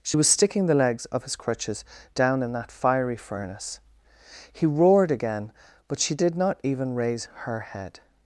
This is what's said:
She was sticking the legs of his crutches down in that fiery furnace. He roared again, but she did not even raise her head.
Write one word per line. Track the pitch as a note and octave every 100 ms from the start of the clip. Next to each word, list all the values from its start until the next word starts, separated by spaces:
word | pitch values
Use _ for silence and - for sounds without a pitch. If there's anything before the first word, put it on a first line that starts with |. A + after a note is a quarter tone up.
She | -
was | D3+ D3+
sticking | - G3+ G#3 F3+
the |
legs | C#3+ B2+ A#2 -
of | B2+
his | -
crutches | - - A2+ - G#2 - - -
down | - B2+ C3
in | A#2+
that | A#2+ A#2
fiery | - B2+ C3 B2+ A#2
furnace. | - G2+ F#2+ G2+ - - _ _ _ _ - - -
He | - D#3+
roared | D3 F3+ G3 F3+
again, | A#2+ A#2 G#2+ A2 _ - _ _
but | C#3+
she | -
did | D3 F3
not | E3+ F#3 -
even | C3+ C3 C3
raise | B2 A#2+ A#2 - -
her | - A2+
head. | - G2+ F#2+ - _ _